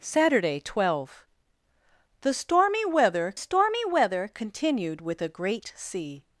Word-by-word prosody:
Saturday 245 - +3
twelve. 155 -4 -2 0.9
The 275 +1 +1
stormy 385 +10 +3
weather 195 - +2
stormy 430 +5 +2
weather 205 - +1
continued 215 - -3
with 170 +1 -6
a 165 - -2
great 190 +6 -5
sea. 145 -6 -9
200 Hz, 115 wpm, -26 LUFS, -, 0.9 s, Saturday